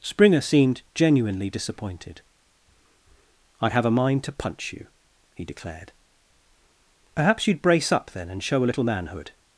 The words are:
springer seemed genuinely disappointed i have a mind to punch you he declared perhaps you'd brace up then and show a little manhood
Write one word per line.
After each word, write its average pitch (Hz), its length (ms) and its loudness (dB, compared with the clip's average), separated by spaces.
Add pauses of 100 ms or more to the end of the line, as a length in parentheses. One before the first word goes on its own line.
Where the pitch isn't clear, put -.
springer 190 380 4
seemed 135 400 2 (140)
genuinely 107 560 2
disappointed 90 680 -10 (1400)
i 113 100 0
have 117 160 2
a 117 60 4
mind 131 320 2
to - 80 -10
punch - 420 -8
you - 140 -16 (480)
he 90 100 -10
declared 82 460 -14 (1200)
perhaps 175 320 0
you'd 185 160 0
brace 170 300 2
up - 180 0
then 87 180 -10
and 95 140 -8
show 135 220 0
a 120 60 2
little 120 180 0
manhood 90 480 -6 (240)